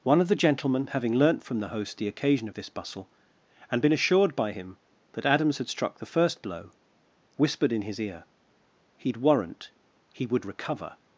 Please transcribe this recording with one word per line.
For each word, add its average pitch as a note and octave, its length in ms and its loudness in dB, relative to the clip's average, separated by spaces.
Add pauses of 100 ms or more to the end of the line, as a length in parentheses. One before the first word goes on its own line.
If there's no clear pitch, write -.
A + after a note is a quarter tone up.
One C#3+ 160 6
of F3 100 2
the G3+ 60 4
gentlemen C#3 520 2
having A#2+ 260 -2
learnt D3 300 4
from A#2+ 160 -4
the G2+ 80 -4
host G#2+ 300 -6
the G#2+ 100 -4
occasion A#2 420 0
of G2+ 60 -10
this - 160 -10
bustle, - 420 -12 (600)
and A#2+ 120 0
been D3+ 100 4
assured F#3 420 2
by G#2+ 180 -2
him F#2 280 -12 (360)
that A2+ 120 -8
Adams D3 320 2
had A#2+ 120 -6
struck - 280 -4
the - 80 -10
first - 360 0
blow, F#2 300 -10 (680)
whispered C#3+ 340 2
in A2 120 0
his G#2 160 -8
ear, F#2 260 -6 (720)
"He'd A#2 200 -4
warrant B2 540 0 (400)
he C3 140 -4
would A2+ 200 -2
recover." G2 520 -8 (220)